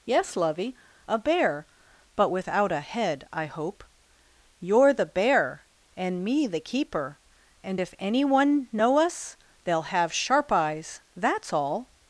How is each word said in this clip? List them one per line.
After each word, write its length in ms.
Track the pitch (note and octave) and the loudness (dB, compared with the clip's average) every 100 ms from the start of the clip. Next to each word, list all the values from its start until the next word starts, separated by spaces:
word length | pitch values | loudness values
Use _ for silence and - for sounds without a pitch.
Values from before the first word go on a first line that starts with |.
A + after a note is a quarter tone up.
"Yes, 300 | - C#4+ F#4+ | 2 0 0
Lovey, 400 | G3+ E3 D#3 A3+ - - _ - | -2 -2 0 -6 -8 -20 _ -4
a 100 | A3 | -2
Bear: 480 | C#4+ F4 A#3 D3 - _ _ _ _ - | 0 2 2 -2 -10 _ _ _ _ 0
but 140 | F#3 | 0
without 420 | F3+ F3+ F3 G3+ | 0 -2 0 0
a 80 | D#3 | -2
head, 480 | C#3+ A#3 G3+ C#3 - | -4 -4 -2 -4 -8
I 140 | D#3+ D3+ | -8 -8
hope! 380 | D#3+ D#3+ - - _ _ _ _ _ _ _ | -6 -8 -8 -20 _ _ _ _ _ _ _
You're 340 | F3 A3 C#4 | 2 6 6
the 120 | C4+ E3 | 4 -2
Bear, 600 | F#3 A3+ C4 C3+ C#3+ _ _ _ - | 0 2 2 0 -6 _ _ _ -8
and 280 | F#3 F3+ | -4 -4
me 240 | G3 C#4+ C4 | -2 0 0
the 120 | E3 | -4
Keeper. 580 | - B3+ D4 E3 C3+ D3 _ _ _ _ | -4 -4 -2 -4 -4 -10 _ _ _ _
And 180 | - F#3 | -8 -6
if 160 | F3+ - | -6 -6
any 260 | G3 B3 | -2 0
one 440 | C#4 C4+ C#4+ D4 B3 | 4 4 4 2 0
know 260 | G#3+ A3+ C#4+ | 0 4 4
us, 380 | E4+ - - - _ _ | 2 -2 -14 -18 _ _
they'll 180 | - E3 | -2 -2
have 300 | D#3 F3+ E3 | 0 0 0
sharp 400 | - - C4+ C#4+ | -2 0 0 2
eyes, 480 | F#3+ D#3 D#3 E3 - _ - | 0 0 -4 -10 -18 _ -2
that's 360 | A3+ G#4 - | -2 -2 -2
all!" 380 | D#3+ C#3+ F3+ B3+ _ | -2 0 -4 -6 _